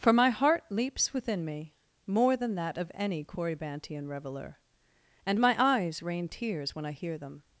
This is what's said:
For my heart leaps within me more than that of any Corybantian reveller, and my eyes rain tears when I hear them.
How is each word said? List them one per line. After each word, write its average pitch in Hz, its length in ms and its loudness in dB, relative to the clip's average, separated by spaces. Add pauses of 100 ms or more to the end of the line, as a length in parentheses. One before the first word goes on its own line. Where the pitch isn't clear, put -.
For 226 100 8
my 240 200 8
heart 294 400 4
leaps 240 420 -2
within 214 320 -2
me 151 300 -8 (320)
more 240 280 4
than 240 200 -4
that 165 200 -4
of 170 200 -4
any 190 280 -2
Corybantian 151 840 -6
reveller, 139 500 -8 (680)
and 202 120 2
my 247 200 4
eyes 226 420 2
rain 175 260 -4
tears 170 460 -6
when 151 140 -6
I 147 40 -6
hear 156 280 -8
them. 147 240 -14 (160)